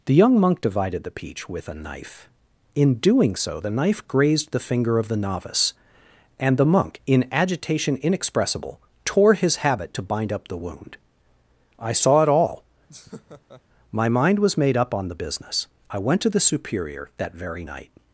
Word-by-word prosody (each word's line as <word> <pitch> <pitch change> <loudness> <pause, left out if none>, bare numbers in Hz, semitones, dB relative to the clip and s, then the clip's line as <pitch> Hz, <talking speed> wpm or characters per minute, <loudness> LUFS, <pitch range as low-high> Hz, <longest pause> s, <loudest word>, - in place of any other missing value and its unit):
The 135 - +2
young 225 +7 +7
monk 180 -3 +3
divided 95 -4 -3
the - - -12
peach - - -12
with - - -10
a - - -10
knife; 75 -2 -14 0.5
in 140 -3 +3
doing 205 - +3
so, - - -4
the 105 - -6
knife 150 - -1
grazed 150 +3 +2
the 125 - -4
finger 120 -2 0
of 115 -1 -2
the 110 -2 -2
novice 95 -3 -1 0.6
and 130 -1 +2
the 140 - +4
monk, 185 +6 +1
in 130 -2 +3
agitation 155 -3 -1
inexpressible, 165 +8 -2 0.2
tore 210 +2 +6
his 180 -5 +1
habit 140 -3 -2
to - - -6
bind 105 +2 -4
up 105 - -7
the 90 -2 -10
wound. 85 -2 -13 0.8
I - - -5
saw 145 +4 +5
it 155 - +3
all, 155 +4 +2 1.3
my 115 +1 0
mind 160 - +3
was 200 -5 +2
made 135 -3 +2
up 120 0 0
on 100 -1 -4
the 90 -2 -10
business, - - -4 0.2
I 100 - -7
went 180 - +1
to 225 - +2
the 205 -1 0
Superior 110 - -1
that 85 - -7
very 85 -1 -10
night. 75 -4 -14
130 Hz, 180 wpm, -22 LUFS, 105-170 Hz, 1.3 s, young